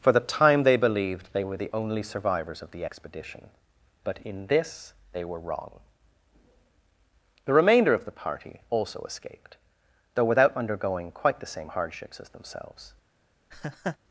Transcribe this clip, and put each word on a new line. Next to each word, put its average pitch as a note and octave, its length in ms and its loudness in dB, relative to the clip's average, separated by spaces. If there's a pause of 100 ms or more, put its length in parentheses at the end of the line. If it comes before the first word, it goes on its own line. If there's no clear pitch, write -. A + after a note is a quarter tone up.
For C3 100 6
the A#2 80 4
time D3 440 4
they C3 140 8
believed G2+ 540 0
they G2+ 120 -2
were G2 140 -6
the G2+ 160 -6
only A2 300 -4
survivors F2+ 580 -4
of - 100 -16
the F2 140 -8
expedition, - 580 -12 (640)
but F#2+ 200 -4
in G2 220 -10
this D#3 460 -2 (200)
they F2 120 -6
were E2+ 140 -8
wrong. E2 320 -8 (1800)
The C3+ 80 0
remainder F3+ 400 6
of G2+ 100 -2
the E2+ 60 -12
party - 580 -10
also - 380 -4
escaped, - 500 -16 (560)
though A#2 180 2
without C3 240 6
undergoing G2 580 -4
quite - 280 0
the - 120 -12
same D#2 160 -12
hardships - 520 -6
as - 80 -18
themselves. - 640 -18 (1160)